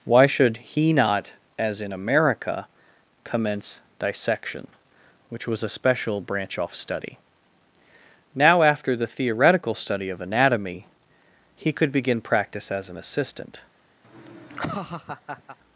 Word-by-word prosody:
Why 125 +3 +8
should 125 -5 +3
he 155 +7 +1
not, 105 -9 +2 0.3
as 110 -2 -2
in 100 -2 -7
America, 125 +8 +1 0.6
commence 105 -3 -2 0.2
dissection, - - -2 0.6
which 115 - -10
was 115 -2 -3
a 110 - -2
special 115 -2 0
branch 100 +1 -6
off - - -4
study? - - -6 1.2
Now 165 +5 +7
after 150 -4 +3
the 115 0 -2
theoretical 125 +3 +3
study 100 -3 -4
of 90 -2 -8
anatomy, 100 -2 +1 0.7
he 155 - -1
could 150 -1 0
begin 130 -4 0
practice - - -1
as 95 0 -5
an - - -14
assistant. - - -4
115 Hz, 115 wpm, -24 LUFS, 100-135 Hz, 1.2 s, Why